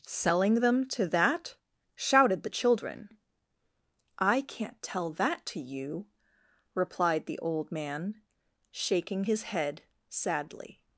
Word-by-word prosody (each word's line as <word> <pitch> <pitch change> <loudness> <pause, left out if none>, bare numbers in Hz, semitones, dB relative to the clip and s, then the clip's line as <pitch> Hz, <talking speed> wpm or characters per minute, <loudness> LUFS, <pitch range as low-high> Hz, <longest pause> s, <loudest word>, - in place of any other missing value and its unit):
"Selling 185 +5 +3
them 245 +2 +3
to 220 -7 0
that?" 335 - +2 0.4
shouted 270 -8 +5
the - - -4
children. 230 -2 0 1.0
"I 260 - +4
can't 240 -3 -9
tell 180 -3 -4
that 155 - -1
to - - -5
you," 140 +7 -8 0.7
replied 175 -3 +1
the - - -6
old 160 -2 -3
man, 160 +7 -5 0.5
shaking 195 +1 -1
his 215 +1 0
head 155 -8 -3 0.3
sadly. - - -5
190 Hz, 115 wpm, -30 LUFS, 165-230 Hz, 1.0 s, shouted